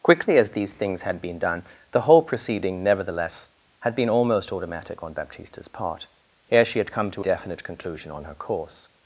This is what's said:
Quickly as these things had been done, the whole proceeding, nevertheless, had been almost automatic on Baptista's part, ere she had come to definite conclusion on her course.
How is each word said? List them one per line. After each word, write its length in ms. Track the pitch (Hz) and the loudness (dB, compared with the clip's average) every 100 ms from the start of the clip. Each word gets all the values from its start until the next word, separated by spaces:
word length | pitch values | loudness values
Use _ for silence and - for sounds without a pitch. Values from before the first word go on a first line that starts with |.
Quickly 340 | - 170 - 151 | 6 4 6 4
as 120 | 107 | 4
these 240 | 107 101 | 0 -4
things 300 | - 101 92 | -2 -4 -2
had 180 | 101 90 | -4 -4
been 160 | 87 85 | -6 -4
done, 260 | 87 85 - - _ | -2 -2 -8 -20 _
the 100 | 123 | 0
whole 220 | 143 160 | 8 6
proceeding, 600 | 160 120 - 104 92 92 | 6 -6 -2 -2 -2 0
nevertheless, 680 | 98 98 95 85 82 - - _ _ _ | 2 2 0 -4 -6 -8 -18 _ _ _
had 160 | 120 | -4
been 140 | 123 117 | 0 2
almost 420 | 117 120 107 - | 2 2 0 -2
automatic 520 | 95 87 85 - 87 | -8 -6 -10 -10 -12
on 100 | 82 | -10
Baptista's 540 | 78 71 - 78 - - | -8 -10 -12 -18 -20 -18
part, 400 | - 90 78 - _ _ _ _ | -8 -6 -6 -14 _ _ _ _
ere 160 | 117 | 4
she 140 | 117 113 | 4 0
had 120 | 101 | -2
come 200 | - 104 | -2 -4
to 140 | 98 | -2
definite 440 | 95 87 101 85 | -2 -2 -2 -10
conclusion 480 | - 85 90 82 78 | -10 -10 -10 -10 -12
on 140 | 73 | -12
her 100 | 73 | -12
course. 520 | 76 - 95 76 - - _ | -14 -6 -6 -6 -14 -20 _